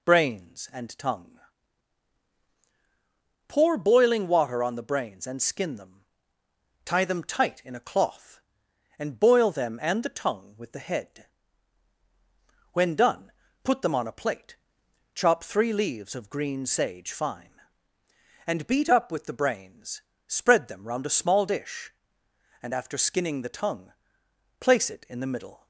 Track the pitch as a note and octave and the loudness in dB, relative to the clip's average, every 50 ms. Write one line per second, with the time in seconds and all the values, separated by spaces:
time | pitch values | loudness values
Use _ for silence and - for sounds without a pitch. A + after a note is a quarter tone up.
0 | _ - F3 E3+ D#3+ C3+ A2+ G2 F2+ F2 F2 - - - - C3 A#2+ A2 - - | _ 6 6 6 6 2 -4 -8 -14 -20 -18 -18 -16 -14 -12 -12 -12 -12 -14 -4
1 | - C3+ A2+ F2+ F2 - - _ - _ _ _ _ _ _ _ _ _ _ _ | -4 -4 -4 -4 -8 -20 -20 _ -20 _ _ _ _ _ _ _ _ _ _ _
2 | _ _ _ _ _ _ _ _ _ _ _ _ _ _ _ _ _ _ _ _ | _ _ _ _ _ _ _ _ _ _ _ _ _ _ _ _ _ _ _ _
3 | _ _ _ _ _ _ _ _ _ _ - C#4 D#4 E4+ E4 A#3 D#3 G3+ A#3 B3 | _ _ _ _ _ _ _ _ _ _ 2 4 4 4 4 2 4 6 6 6
4 | B3 A#3+ A#3 A3 G3 E3+ F3 E3+ D3+ B2 B2 A#2+ A#2+ B2 A#2+ A#2 A2 A2 C#3 C#3 | 6 6 2 0 0 2 4 4 4 2 0 -2 -2 -2 -4 -6 -4 -2 -2 -2
5 | B2 G#2+ G2 F#2+ - B2+ C3 C3+ - - - - F#3+ E3 C3 G2+ F#2+ F#2 F#2 G2 | -2 -6 -12 -12 -10 -10 -6 -4 -4 -6 -4 -4 -6 -6 -6 -10 -14 -20 _ _
6 | _ _ _ _ _ _ _ _ _ _ _ _ _ _ _ _ _ - E3+ F3+ | _ _ _ _ _ _ _ _ _ _ _ _ _ _ _ _ _ -2 0 0
7 | F#3+ E3+ F#3 F3 - - - - C4 D#3+ - - _ B2+ B2 A#2+ _ - - G3 | 2 0 -2 -4 -4 -6 0 0 0 0 0 -10 _ -14 -14 -14 _ -2 0 2
8 | E3+ G2 - - - - - _ _ _ _ _ _ _ _ _ _ _ _ - | 2 2 -2 -14 -20 -20 -20 _ _ _ _ _ _ _ _ _ _ _ _ -8
9 | D3+ D3+ B2+ G#2+ G#3 A#3 B3 B3 A#3 G#3 E3 D3+ B2 A#2 A2+ A#2 D3+ D#3+ F#3+ A3+ | -8 -8 0 4 6 6 8 6 4 2 0 -2 -4 -4 -4 -4 -2 -2 -2 -2
10 | A#3 C#4+ _ - - F#3+ A#2 F#2+ G2 G2 A2+ A2 A#2 - - C#3+ - - F3+ C3+ | -4 -6 _ -2 -2 -2 -4 -4 -12 -20 -18 -18 -18 -14 -14 -16 -8 -4 -4 -4
11 | - _ _ - - _ _ _ _ _ _ _ _ _ _ _ _ _ _ _ | -6 _ _ -20 -20 _ _ _ _ _ _ _ _ _ _ _ _ _ _ _
12 | _ _ _ _ _ _ _ _ _ _ _ _ _ _ _ F3 F3+ F3 D#3+ C#3+ | _ _ _ _ _ _ _ _ _ _ _ _ _ _ _ 0 0 2 4 4
13 | A#3+ A#3 - - - - _ _ _ _ _ _ _ - C4 C4 - F3 D3+ B2+ | 4 2 2 -2 -12 -20 _ _ _ _ _ _ _ -2 -2 0 0 0 0 0
14 | A#2 A2+ - - - A#3 D#3 - _ - - _ _ _ _ _ _ _ _ _ | -2 -4 -8 -6 -6 -6 -6 -6 _ -20 -20 _ _ _ _ _ _ _ _ _
15 | _ _ _ - - E3+ E3 - - - - G3+ A3+ A#3 G#3+ G3+ G#3+ E3+ B2+ G#2+ | _ _ _ 0 2 2 2 2 -2 -4 0 0 0 2 0 0 -2 -2 -4 -8
16 | G2 - - C3 G#2+ - - C#3+ D3 C#3+ C#3 C3+ C3 B2 - - D3 A2 F2+ F2+ | -12 -10 -12 -12 -12 -8 -6 -4 -4 -4 -4 -6 -6 -4 -2 -2 -2 -2 -4 -10
17 | F2 - - - D#3 C#3 G#2 F2 - _ _ _ _ _ _ _ _ _ _ _ | -14 -14 -6 -4 -4 -4 -4 -8 -16 _ _ _ _ _ _ _ _ _ _ _
18 | _ _ _ _ _ _ _ _ - - E3 E3 D3 - B3+ C#4 D4+ D#4+ B3 A#3 | _ _ _ _ _ _ _ _ -6 -4 -4 -4 -2 -2 0 0 4 4 4 4
19 | - - E3 D3 - - C3+ - C#3+ C#3 A2+ F#2+ F#2+ F#2 F#2 E2 - - - - | 4 -2 -8 -8 -6 -8 -4 0 0 0 0 -4 -10 -20 -20 -20 -14 -14 -14 -14
20 | _ _ _ _ _ _ - - - A#3+ B3 G3+ B2+ - G2+ F#2 G2 A2+ A#2+ C3 | _ _ _ _ _ _ -10 0 4 6 6 6 4 -4 -14 -12 -8 -6 -6 -6
21 | C3 C#3+ - - - F3 F#3 G#3 G3+ E3+ G3+ D3+ - - - - - - _ _ | -2 -2 -2 0 2 2 2 2 2 0 -2 -4 -6 -10 -14 -14 -14 -18 _ _
22 | _ _ _ _ _ _ _ _ _ _ _ _ - A#2+ C3 B2+ - - - C3 | _ _ _ _ _ _ _ _ _ _ _ _ -8 -6 -6 -6 -6 -6 -4 -4
23 | - - - F3+ F3+ E3 D3 C3+ A#2+ B2+ - - - G#3 C#3+ F#2 F#2 - _ _ | -4 -2 -2 -2 -2 -2 -4 -6 -6 -8 -8 -4 -4 -4 -4 -6 -12 -20 _ _
24 | _ _ _ _ _ _ _ _ _ _ _ _ - C4 B3+ A3+ - - - - | _ _ _ _ _ _ _ _ _ _ _ _ 4 4 4 4 2 -4 -8 -14
25 | - _ B2 A#2+ C3 C3+ B2+ A#2 F#2 F#2+ G2 - _ | -14 _ -8 -6 -4 -4 -4 -6 -8 -12 -18 -20 _